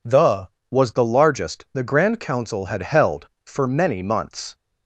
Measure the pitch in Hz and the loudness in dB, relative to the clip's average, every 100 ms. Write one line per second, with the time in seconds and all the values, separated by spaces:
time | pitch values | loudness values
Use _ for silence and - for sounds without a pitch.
0 | 120 135 160 98 92 _ _ 123 127 - | 4 4 4 0 -8 _ _ 0 0 2
1 | 117 120 156 131 82 - - 135 120 139 | 2 4 4 2 -8 -10 -12 -10 -2 0
2 | 196 226 - 127 113 104 95 107 90 156 | 0 -2 -6 -6 -4 -8 -6 -8 0 2
3 | 110 73 - _ - - 131 139 180 95 | 2 0 -12 _ -12 -6 -2 0 -2 -4
4 | 95 107 - - - - _ _ | -4 -4 -4 -12 -16 -20 _ _